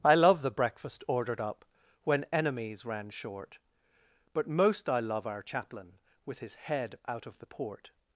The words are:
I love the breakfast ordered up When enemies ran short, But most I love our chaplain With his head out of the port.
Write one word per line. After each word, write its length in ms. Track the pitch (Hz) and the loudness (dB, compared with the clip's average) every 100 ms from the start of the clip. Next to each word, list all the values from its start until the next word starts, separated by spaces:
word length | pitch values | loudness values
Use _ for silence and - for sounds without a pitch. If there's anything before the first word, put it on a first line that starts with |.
I 120 | 151 | 8
love 260 | 160 170 180 | 8 8 6
the 80 | 135 | 0
breakfast 540 | 117 120 - 131 - - | 0 0 -2 -14 -10 -2
ordered 320 | 123 120 117 | 0 0 -2
up 240 | 107 - _ _ _ _ | -4 -6 _ _ _ _
When 200 | - 143 147 | 0 0 2
enemies 520 | 160 156 127 110 104 | 0 0 -2 -8 -8
ran 260 | 120 107 104 | -6 -6 -8
short, 480 | - 117 98 - - _ _ _ _ _ _ _ | -10 -10 -10 -12 -18 _ _ _ _ _ _ _
But 140 | 160 143 | -4 -2
most 420 | 156 202 208 - | 4 4 2 0
I 100 | 123 | 0
love 280 | 113 110 107 | 0 -4 -4
our 160 | 104 | -8
chaplain 560 | - 131 - 113 90 95 _ _ | -6 -8 -8 -14 -16 -20 _ _
With 140 | - 143 | -12 -10
his 160 | 113 | -12
head 420 | - - 147 117 101 - | -14 -4 -4 -4 -8 -8
out 200 | 117 - | -8 -10
of 100 | - | -18
the 80 | |
port. 460 | - - 120 95 - _ _ | -18 -10 -10 -10 -18 _ _